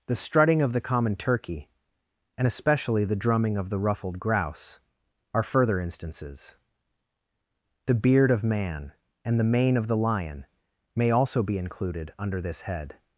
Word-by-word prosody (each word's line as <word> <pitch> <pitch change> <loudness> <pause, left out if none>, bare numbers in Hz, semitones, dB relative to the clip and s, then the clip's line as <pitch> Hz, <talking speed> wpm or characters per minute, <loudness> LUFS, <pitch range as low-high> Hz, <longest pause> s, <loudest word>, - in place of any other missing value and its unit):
The 125 - -1
strutting 155 +6 +4
of 135 -4 +1
the 125 - 0
common 120 -4 0
turkey 95 - -3 0.7
and 125 - +2
especially 120 -4 +2
the 105 +1 -1
drumming 110 0 +1
of 95 -2 -5
the 100 -1 -3
ruffled 100 -3 -3
grouse 110 +1 -2 0.6
are 115 - +3
further 110 -3 +2
instances. 80 -5 -9 1.3
The 130 - +3
beard 130 +3 +5
of 115 -3 +2
man 90 -10 -3 0.3
and 115 0 +1
the - - +3
mane 125 +3 +3
of 110 -2 -1
the 115 -1 0
lion 95 -11 -2 0.5
may 120 0 +2
also 125 0 +2
be 100 0 -2
included 90 -3 -7
under 100 -2 -4
this 85 -2 -5
head. 75 -7 -8
110 Hz, 155 wpm, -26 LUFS, 90-120 Hz, 1.3 s, beard